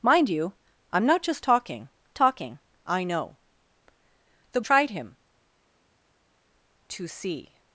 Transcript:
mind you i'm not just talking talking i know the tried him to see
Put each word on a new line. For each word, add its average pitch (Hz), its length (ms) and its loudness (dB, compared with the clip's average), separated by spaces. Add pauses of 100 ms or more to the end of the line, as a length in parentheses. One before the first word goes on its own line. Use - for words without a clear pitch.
mind 277 280 4
you 165 240 -2 (380)
i'm 185 140 2
not 330 160 4
just - 220 -6
talking 147 460 0 (260)
talking 170 420 0 (280)
i 180 160 -2
know 175 340 -4 (1160)
the 247 100 -2
tried 277 300 2
him 139 260 -12 (1700)
to 175 180 -10
see 165 420 -8 (260)